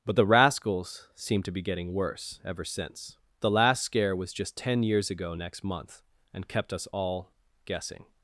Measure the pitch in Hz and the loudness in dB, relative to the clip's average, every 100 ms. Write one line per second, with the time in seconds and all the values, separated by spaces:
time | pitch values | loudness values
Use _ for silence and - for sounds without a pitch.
0 | - 101 101 117 139 - 107 92 87 - | 2 4 8 8 8 4 -2 -2 -4 -14
1 | - - - 104 95 90 92 87 87 95 | -18 -14 0 0 0 -4 -4 -4 -4 -2
2 | 90 - - - - 90 85 - 82 - | -2 -4 -12 -12 -10 -8 -8 -6 -8 -10
3 | - - _ _ 110 107 120 131 - 117 | -18 -18 _ _ 2 6 4 4 0 0
4 | 101 92 92 - 95 - 127 123 113 104 | 2 0 -4 -6 -6 -4 -2 0 4 2
5 | 98 90 87 85 85 - 98 87 - - | 2 -4 -6 -6 -8 -8 -6 -6 -8 -20
6 | _ _ _ 92 92 113 - 92 - 98 | _ _ _ -12 -4 -4 -4 -8 -6 -4
7 | 92 92 92 _ _ _ - 92 - 87 | -2 -4 -8 _ _ _ -8 -6 -6 -14
8 | 87 _ | -18 _